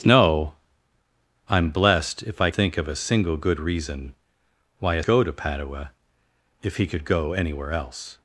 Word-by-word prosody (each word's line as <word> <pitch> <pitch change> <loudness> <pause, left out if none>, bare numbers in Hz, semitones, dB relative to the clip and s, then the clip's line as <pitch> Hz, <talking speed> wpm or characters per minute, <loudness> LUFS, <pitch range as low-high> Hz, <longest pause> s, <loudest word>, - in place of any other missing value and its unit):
No: 75 -1 +6 0.9
I'm 85 -2 +3
blessed 95 0 +3
if - - -9
I - - +5
think 95 -5 0
of 85 -3 -2
a 75 - -5
single 85 -4 0
good 85 0 0
reason 70 -4 -5 0.6
why 85 -1 0
a 80 - -1
go 120 +3 +5
to - - -4
Padua 70 0 -7 0.7
if - - -5
he - - +2
could 75 - -6
go 85 -2 0
anywhere 75 -5 -3
else. 65 -7 -7
80 Hz, 160 wpm, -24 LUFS, 75-85 Hz, 0.9 s, No